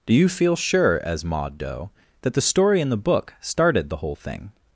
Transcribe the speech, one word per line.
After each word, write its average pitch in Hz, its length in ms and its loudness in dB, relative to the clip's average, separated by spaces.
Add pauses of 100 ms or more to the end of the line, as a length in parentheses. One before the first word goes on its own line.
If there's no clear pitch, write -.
"Do 110 80 2
you 160 140 6
feel 175 280 2
sure, 160 480 2
as 82 200 -4
Maud 76 340 -4
doe, 67 340 -8 (300)
that 127 120 -2
the 139 80 0
story 190 400 2
in 139 80 -2
the 120 80 0
book 127 440 0
started 123 480 0
the 76 80 -6
whole 73 180 -6
thing?" - 360 -12 (240)